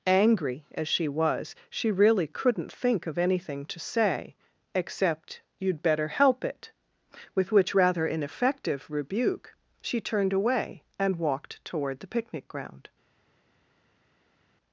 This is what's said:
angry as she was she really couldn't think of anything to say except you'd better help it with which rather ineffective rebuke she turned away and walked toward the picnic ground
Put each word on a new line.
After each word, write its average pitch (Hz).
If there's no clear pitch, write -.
angry 185
as 156
she -
was 147
she -
really 202
couldn't -
think 240
of 151
anything 175
to -
say -
except -
you'd 185
better 156
help 269
it -
with 185
which 202
rather 180
ineffective 156
rebuke 151
she -
turned 196
away 196
and 196
walked 156
toward 139
the 180
picnic 226
ground 135